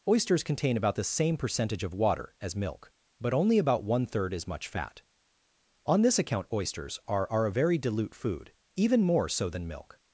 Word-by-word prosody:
Oysters 195 -6 +4
contain 140 -5 0
about 105 -2 +1
the 105 - -3
same 160 +6 +1
percentage 115 - -2
of 90 - -5
water 105 -2 0
as - - -6
milk, 100 -8 -6 0.3
but 120 +1 -2
only 215 - +4
about 200 - +3
one 120 +4 +1
third 95 -4 -3
as 85 - -6
much - - -7
fat. - - -7 0.8
On 195 - +4
this 245 +1 +6
account - - -1
oysters - - -4
are 100 -1 -1
are 110 0 +2
a - - -1
very 165 - +2
dilute 110 -5 -2
food, - - -6 0.2
even 225 +3 +4
more 170 -2 +3
so 95 - 0
than 85 -1 -7
milk. 75 - -14
115 Hz, 195 wpm, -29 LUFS, 100-170 Hz, 0.8 s, this